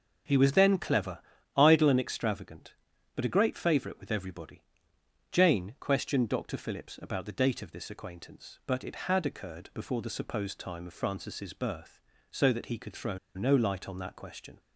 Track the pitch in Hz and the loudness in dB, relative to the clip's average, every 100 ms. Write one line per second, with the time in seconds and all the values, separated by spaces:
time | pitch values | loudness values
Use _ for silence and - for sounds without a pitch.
0 | _ _ - 139 135 165 196 190 - 120 | _ _ 0 4 6 6 6 4 2 0
1 | 92 85 _ _ _ - 151 160 151 127 | 0 -10 _ _ _ 6 8 8 6 4
2 | 127 - 113 98 92 82 - _ _ _ | 2 -2 -2 -4 -8 -16 -18 _ _ _
3 | _ - 113 180 226 - 175 147 98 - | _ -4 0 2 2 0 0 2 0 -12
4 | - 107 95 90 80 90 _ _ _ _ | -4 -4 -4 -10 -12 -16 _ _ _ _
5 | _ _ _ - 185 110 92 - - 139 | _ _ _ 4 4 4 -2 -10 -2 -2
6 | - 135 117 117 - - - 95 - - | 2 0 2 -2 -4 -8 -6 -8 -8 -16
7 | 110 98 98 95 131 - 90 87 - 104 | -6 -6 -6 0 0 0 -10 -12 -12 -12
8 | 95 85 - - - - - 127 - - | -12 -12 -16 -18 -20 -16 -6 -4 -4 -8
9 | - 185 156 - 92 82 - - - 123 | -2 0 0 -6 -10 -10 -10 -10 -4 -4
10 | 110 - - 110 101 - - 85 90 - | -4 -8 -6 -4 -4 -6 -8 -8 -10 -4
11 | 107 98 - - 95 - 120 80 80 _ | -4 -2 -8 -10 -10 -6 -6 -6 -12 _
12 | _ _ _ - 135 117 - 117 107 - | _ _ _ 2 2 2 -4 -6 -6 -8
13 | 117 95 _ 95 120 139 107 95 - 92 | -6 -6 _ -2 4 4 4 0 -6 -8
14 | 92 - 92 - - - _ | -8 -10 -14 -14 -16 -20 _